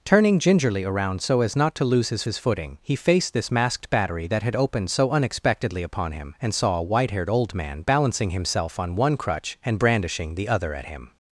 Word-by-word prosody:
Turning 200 -1 +6
gingerly 140 - +3
around 95 -1 -2
so 130 -3 +2
as 110 -3 -1
not 150 +2 +2
to 145 - 0
lose 120 -2 +2
his 115 -4 -3
his 115 - -3
footing, 80 - -3
he 140 - -1
faced 175 +5 +2
this 120 -1 -2
masked 120 0 0
battery 85 0 0
that 110 +3 -1
had 120 - -2
opened 125 -9 -1
so 135 -1 +2
unexpectedly 120 - 0
upon 85 -2 -5
him, 75 0 -12
and 105 -3 -2
saw 100 -8 +1
a - - -3
white 125 +8 +1
haired 100 -1 -4
old 115 -3 0
man 75 -3 -7
balancing 125 - +2
himself 85 -2 -2
on 90 -1 -4
one 140 +7 +2
crutch - - -5
and 110 -4 -1
brandishing 90 -8 +1
the 100 +3 -5
other 100 -9 -1
at 70 0 -9
him. 65 -6 -14
110 Hz, 215 wpm, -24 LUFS, 85-130 Hz, -, Turning